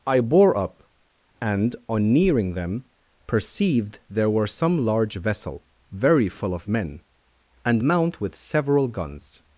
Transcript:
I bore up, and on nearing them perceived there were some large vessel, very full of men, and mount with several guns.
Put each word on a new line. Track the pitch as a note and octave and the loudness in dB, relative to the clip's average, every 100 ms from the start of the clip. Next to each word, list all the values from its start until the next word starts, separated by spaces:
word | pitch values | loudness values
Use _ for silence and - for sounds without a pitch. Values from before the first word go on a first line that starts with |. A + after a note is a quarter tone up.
I | - C3 | 2 0
bore | A#2 E3 G3 G2+ | 4 6 6 4
up, | F#2 _ _ _ _ _ _ _ | -4 _ _ _ _ _ _ _
and | A2+ G2+ A2+ - - | -2 0 0 -2 -6
on | A2 G#2+ | 0 2
nearing | C3+ F#3+ C3+ F#2 | 4 4 2 0
them | F2 F2 G#2+ - _ _ _ - | -4 -6 -6 -10 _ _ _ -2
perceived | A2 - - G3+ B2 G#2 - _ | -2 -2 0 2 2 -2 -12 _
there | G2+ G#2+ | -2 0
were | G#2+ G#2+ | 0 -2
some | - E3 F3 | -2 0 0
large | A2+ A2 G#2+ | 0 0 -2
vessel, | G2 G#2+ G2+ - C#2 _ _ _ | -2 -4 -4 -8 -12 _ _ _
very | G2 C3 D#3+ G2 | -2 2 4 2
full | - G2+ | -2 -6
of | F2+ - | -6 -2
men, | A2+ E2+ D2+ _ _ _ _ _ _ | -4 -4 -10 _ _ _ _ _ _
and | A#2 A#2 | 0 2
mount | C3 F3 E3 - | 2 2 0 -2
with | G2 | -8
several | - - D#3 C#3+ C#3+ C3 | -8 -4 -2 2 2 0
guns. | A2 D2+ D2 - - _ | -4 -8 -10 -16 -20 _